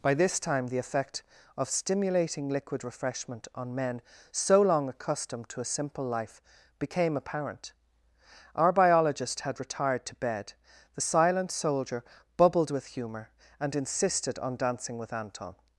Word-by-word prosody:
By 140 -1 +4
this 180 +3 +4
time 135 -6 -1
the 125 +1 -2
effect 135 +2 -3 0.3
of 135 -1 -2
stimulating 180 -3 +1
liquid 140 -1 -4
refreshment 125 -1 -6
on 125 -1 -8
men 125 -2 -3 0.3
so 195 0 +6
long 160 -9 +4
accustomed 125 -3 -5
to 125 - -7
a - - -6
simple 145 +2 -3
life 115 -3 -5 0.4
became 165 +2 0
apparent. 145 +1 -6 0.8
Our 170 +4 +6
biologist 165 -9 +5
had 135 -1 -5
retired 130 -2 -2
to - - -8
bed, - - -4 0.4
the - - -5
silent 180 +2 +4
Soldier 130 -5 -1 0.3
bubbled 170 -3 +6
with 135 -3 -3
humour 110 -3 -9 0.3
and 145 0 -3
insisted 140 -1 0
on 130 0 -4
dancing 125 -1 -3
with 115 -1 -9
Anton. 110 -3 -8
140 Hz, 145 wpm, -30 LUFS, 125-160 Hz, 0.8 s, so